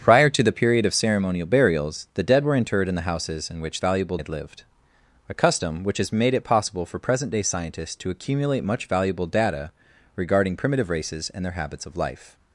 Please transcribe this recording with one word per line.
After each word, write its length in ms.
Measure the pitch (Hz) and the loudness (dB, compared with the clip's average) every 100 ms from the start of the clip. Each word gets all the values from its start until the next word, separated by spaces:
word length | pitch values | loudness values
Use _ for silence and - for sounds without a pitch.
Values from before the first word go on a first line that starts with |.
Prior 300 | - 120 147 | 8 8 8
to 100 | - | 4
the 100 | 110 | 2
period 320 | - 117 117 104 | 2 2 4 2
of 80 | |
ceremonial 500 | - 110 104 92 90 | 0 2 2 0 -2
burials, 600 | 85 127 117 78 73 78 - | 2 4 4 2 -2 -8 -8
the 80 | - | -6
dead 200 | 90 131 | 2 2
were 120 | 143 | 4
interred 340 | 139 110 101 92 | 0 0 0 0
in 60 | |
the 120 | 87 87 | -2 -4
houses 440 | 82 - 80 - | -4 -6 -8 -8
in 100 | 82 | -8
which 200 | 80 - | -8 -4
valuable 380 | 92 95 92 90 | 0 0 -2 -6
had 120 | - | -6
lived 360 | 78 78 - _ _ _ _ _ _ - | -8 -10 -18 _ _ _ _ _ _ -14
a 60 | |
custom 500 | - 175 - 87 80 | 2 2 2 -4 -4
which 140 | 95 - | -4 -2
has 140 | 98 | -2
made 240 | 110 123 127 | 0 2 0
it 80 | |
possible 420 | - 113 - 90 85 | 2 2 2 -6 -8
for 140 | 90 | -6
present 320 | - 127 131 | -2 -2 -2
day 100 | 110 | -2
scientists 540 | 98 90 82 - 80 - | -2 -4 -6 -8 -10 -8
to 160 | 92 | -8
accumulate 520 | 90 - 139 143 135 | -6 -4 -2 0 -2
much 240 | 95 117 - | -2 -4 -2
valuable 380 | 92 95 87 87 | 0 0 -2 -2
data 460 | 107 110 73 76 _ _ _ _ - | 0 0 -2 -10 _ _ _ _ -8
regarding 400 | 87 98 95 87 | 2 4 4 0
primitive 340 | 135 135 90 | -2 0 0
races 420 | 82 - 80 80 | -2 -2 -8 -8
and 100 | 101 | -6
their 140 | 92 87 | -6 -6
habits 280 | 76 73 - | -8 -8 -10
of 100 | 82 | -4
life. 420 | 73 65 - _ _ | -4 -6 -20 _ _